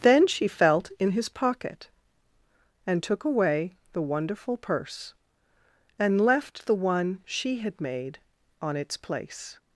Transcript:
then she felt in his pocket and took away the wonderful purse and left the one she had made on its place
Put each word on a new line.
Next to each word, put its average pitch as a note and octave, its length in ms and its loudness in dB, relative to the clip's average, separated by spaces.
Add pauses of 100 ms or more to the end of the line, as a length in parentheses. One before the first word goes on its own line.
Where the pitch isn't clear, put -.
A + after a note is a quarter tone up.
then C#4 260 8
she - 200 -2
felt E3 520 2
in G3 120 2
his A3 180 -2
pocket - 600 -6 (960)
and F3 160 0
took G3+ 220 -4
away F3+ 540 0 (160)
the F3 80 -4
wonderful D#3+ 560 -4
purse - 560 -6 (840)
and G3+ 220 2
left B3+ 460 2
the A3 100 2
one F#3 480 -2
she - 360 -4
had G#3+ 200 -8
made C3 400 -6 (420)
on D3+ 140 -4
its C#3+ 220 -6
place - 600 -10 (160)